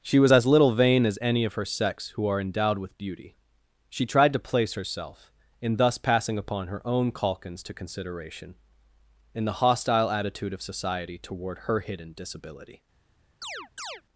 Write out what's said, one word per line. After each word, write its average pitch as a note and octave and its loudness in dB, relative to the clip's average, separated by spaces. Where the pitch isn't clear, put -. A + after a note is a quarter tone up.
She - 2
was C3+ 8
as B2 8
little C#3 8
vain B2+ 6
as G2+ 0
any A#2+ 0
of G#2+ -4
her G2+ -6
sex - -6
who G#2+ -2
are G2+ 2
endowed G2+ 0
with F#2 -10
beauty. - -12
She - -2
tried C#3+ 4
to C3+ -4
place A#2 -2
herself, - -10
in A2+ -2
thus B2 2
passing A2+ 0
upon G2 -6
her G2+ -10
own B2 0
calkins F#2 -6
to - -12
consideration, F2 -12
in A2 -4
the G#2+ -2
hostile A#2+ 2
attitude G2+ -4
of - -12
society F2+ -8
toward F2+ -10
her A2 0
hidden E2 -10
disability. D#2+ -16